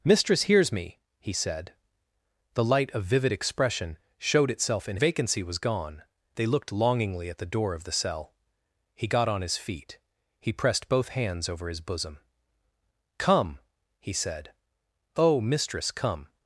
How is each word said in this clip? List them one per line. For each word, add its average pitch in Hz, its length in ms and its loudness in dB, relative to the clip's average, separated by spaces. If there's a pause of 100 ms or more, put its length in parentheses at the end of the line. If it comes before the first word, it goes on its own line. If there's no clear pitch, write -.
"Mistress 190 400 4
hears 196 280 6
me!" 87 280 -6 (200)
he 101 140 -6
said. 85 400 -4 (800)
The 120 80 4
light 135 300 2
of 104 120 -2
vivid 123 280 2
expression 95 680 -2 (200)
showed 147 320 2
itself 110 380 -2
in 104 80 -6
vacancy 127 480 0
was 87 140 -6
gone: 80 460 -4 (320)
they 117 100 0
looked 131 260 0
longingly 101 600 0
at - 80 -12
the 85 120 -8
door 107 220 -2
of 82 120 -8
the 90 60 -10
cell. 80 440 -6 (600)
He - 120 -4
got 117 220 2
on 101 120 0
his 90 160 -4
feet - 420 -10 (400)
he 113 140 -4
pressed - 340 0
both 131 220 0
hands 92 400 -4
over 85 180 -6
his 82 140 -6
bosom. 82 380 -8 (1000)
"Come!" 107 420 2 (400)
he 101 140 -8
said. 78 400 -6 (640)
"Oh, 156 240 4
Mistress, 117 500 -2
come!" 80 380 -4 (160)